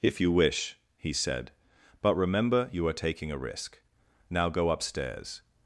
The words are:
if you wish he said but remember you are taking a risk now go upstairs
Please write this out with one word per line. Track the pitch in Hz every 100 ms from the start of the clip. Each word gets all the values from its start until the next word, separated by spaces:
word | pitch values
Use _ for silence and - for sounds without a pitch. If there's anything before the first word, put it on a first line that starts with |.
if | 104 -
you | 90
wish | 87 78 - - - _ _
he | 82
said | 69 - 64 62 _ _ _ - _
but | 104 87
remember | 92 98 117 123 123
you | 85 82
are |
taking | 78 82 80 78
a | 71
risk | 62 - - - _ _ _ _ _
now | 87 85
go | 85 85
upstairs | 78 - - 65 - - - _ _